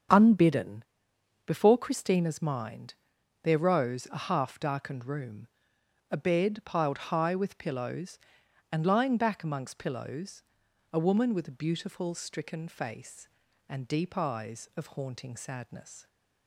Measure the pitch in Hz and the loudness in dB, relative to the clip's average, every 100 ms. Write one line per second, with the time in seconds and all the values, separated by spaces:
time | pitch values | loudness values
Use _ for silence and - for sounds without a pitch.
0 | _ 196 220 202 170 135 95 104 - _ | _ 8 10 8 6 6 -4 -12 -18 _
1 | _ _ _ _ - 160 208 240 - 277 | _ _ _ _ -8 6 6 6 2 -4
2 | - 185 165 147 160 131 110 117 120 - | 0 2 0 -2 -4 -4 -6 -12 -18 -20
3 | _ _ _ _ 165 156 175 175 123 127 | _ _ _ _ 2 4 4 4 2 -4
4 | - 160 - 170 127 - 151 139 - 135 | -8 -10 -2 -2 -2 -4 -4 -4 -6 -10
5 | 120 147 123 107 113 _ _ _ _ _ | -8 -8 -8 -14 -18 _ _ _ _ _
6 | _ 156 185 170 202 208 - 175 151 139 | _ -2 2 2 2 -2 -4 0 0 -2
7 | - 165 165 185 196 - 170 131 120 131 | -2 0 0 0 -4 -4 -6 -4 -6 -8
8 | 185 - _ _ _ _ _ 160 165 214 | -10 -16 _ _ _ _ _ 0 2 4
9 | 269 233 226 190 160 139 123 - 170 120 | 2 2 0 0 -6 -6 -8 -8 -6 -6
10 | 113 131 196 - _ _ _ _ _ 165 | -8 -10 -12 -16 _ _ _ _ _ 0
11 | 170 202 247 190 151 131 156 165 196 - | 2 4 2 0 -4 -6 -4 -4 -6 -6
12 | 175 165 - - - 160 165 - 127 110 | -8 -6 -8 -10 -8 -10 -10 -6 -8 -8
13 | - - - _ _ _ _ 135 127 151 | -16 -20 -20 _ _ _ _ -10 -4 -2
14 | 180 202 151 113 110 113 - - 147 - | -2 -2 -2 -4 -8 -12 -12 -12 -10 -8
15 | 135 123 127 117 - 127 120 - - - | -8 -10 -12 -12 -10 -10 -12 -16 -18 -20
16 | _ _ _ _ | _ _ _ _